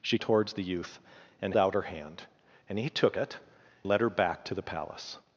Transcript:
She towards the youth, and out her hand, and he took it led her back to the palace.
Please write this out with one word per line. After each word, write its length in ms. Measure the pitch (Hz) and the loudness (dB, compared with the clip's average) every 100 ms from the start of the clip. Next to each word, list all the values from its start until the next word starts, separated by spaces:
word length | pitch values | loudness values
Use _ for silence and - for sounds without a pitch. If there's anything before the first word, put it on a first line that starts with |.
She 160 | - 120 | 0 0
towards 340 | - 110 104 | 4 4 4
the 100 | - | -4
youth, 360 | 92 87 85 - - - - _ | -4 -4 -6 -14 -20 -20 -20 _
and 120 | 101 104 | 0 4
out 180 | 98 | 4
her 80 | 98 | 2
hand, 400 | - 82 76 82 - _ _ - _ | -2 -10 -12 -16 -20 _ _ -20 _
and 100 | 98 | -4
he 100 | 139 | -4
took 280 | - 110 | 2 2
it 240 | 92 135 - - _ _ _ 98 | 2 -6 -8 -18 _ _ _ 0
led 140 | 101 | 2
her 80 | 117 | 4
back 360 | 98 90 82 | 2 0 0
to 100 | - | -6
the 80 | 95 | -8
palace. 560 | - 80 76 - - - _ | -6 -8 -8 -12 -14 -16 _